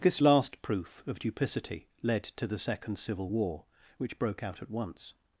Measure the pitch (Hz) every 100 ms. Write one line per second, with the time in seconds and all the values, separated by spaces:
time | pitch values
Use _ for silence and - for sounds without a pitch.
0 | 185 - 147 143 127 - - 101 85 -
1 | - 113 110 - 139 - - 80 _ _
2 | 117 110 - - 110 104 - 107 - 101
3 | - 95 95 110 98 78 - _ - _
4 | 127 - 113 - 101 92 - 113 98 -
5 | - - _ _